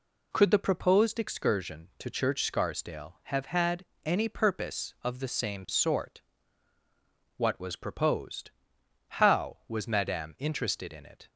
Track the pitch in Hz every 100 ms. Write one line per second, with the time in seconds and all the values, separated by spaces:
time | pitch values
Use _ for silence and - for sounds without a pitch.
0 | _ _ _ - 202 196 - 180 202 190
1 | 226 - 220 - 131 101 90 78 82 _
2 | 123 - 131 143 - - 87 - - 78
3 | 76 - - 135 131 175 175 175 - _
4 | 151 180 226 - 214 - 85 - - _
5 | 123 127 131 - 107 101 95 - 165 131
6 | - - _ _ _ _ _ _ _ _
7 | _ _ _ - 117 - 92 - 110 -
8 | 156 101 67 - - _ _ _ _ _
9 | _ - 208 123 69 - - 113 107 107
10 | 98 87 80 - 147 151 117 - 87 76
11 | 69 - -